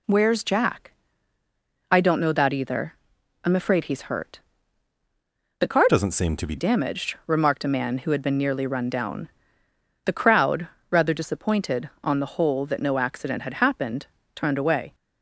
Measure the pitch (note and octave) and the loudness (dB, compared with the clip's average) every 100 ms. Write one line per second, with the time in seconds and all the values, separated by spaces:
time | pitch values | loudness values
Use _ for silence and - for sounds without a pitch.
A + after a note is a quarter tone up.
0 | - G#3 G#3+ A3+ - G3+ A#3+ - - _ | 2 4 4 2 0 0 0 -4 -20 _
1 | _ _ _ _ _ _ _ _ _ F#3 | _ _ _ _ _ _ _ _ _ 4
2 | F3+ E3 D#3+ D#3 C#3 C#3 C3 A#2+ D#3+ _ | 4 2 0 2 0 0 -4 -4 -6 _
3 | _ _ _ _ F3 F3+ - F3+ - C3+ | _ _ _ _ -2 0 2 0 0 -8
4 | - G#2+ - - _ _ _ _ _ _ | -6 -8 -8 -16 _ _ _ _ _ _
5 | _ _ _ _ _ _ D#3+ C4+ A#4+ G2 | _ _ _ _ _ _ 0 4 6 4
6 | F#2+ - F2 D2+ - - F#3+ A#3 C3+ F#2 | 2 0 -2 -2 -4 -2 0 0 -2 -6
7 | - - - D#3+ D3+ C3+ C#3+ C3+ B2 C3 | -8 -10 -4 2 2 0 -2 -2 -2 -4
8 | - C#3+ C#3 C#3 C#3 C3+ C3 C3 B2 B2 | -2 -2 0 0 -2 -2 -4 -4 -4 -4
9 | A2+ - - _ _ _ _ _ _ _ | -4 -8 -12 _ _ _ _ _ _ _
10 | - - A#3 G#3+ C#3 D3 E3+ _ _ E3+ | -6 2 4 6 4 0 -6 _ _ 2
11 | D#3+ D#3 D#3+ D#3 - G#3+ - B2 C#3 _ | 2 -2 -4 -4 0 -2 0 -4 -4 _
12 | - C#3+ C#3 - D#3+ C3+ C#3+ C#3+ C#3+ C3+ | -2 -2 -2 0 0 0 -2 -2 -2 0
13 | B2+ - C3+ A2+ C3 C3+ B3+ - B2 B2 | -2 -4 -6 -6 -6 0 0 0 -6 -6
14 | - _ _ - D#3 C#3 D3 C#3+ D#2 _ | -10 _ _ -6 -2 0 0 0 -4 _
15 | _ _ | _ _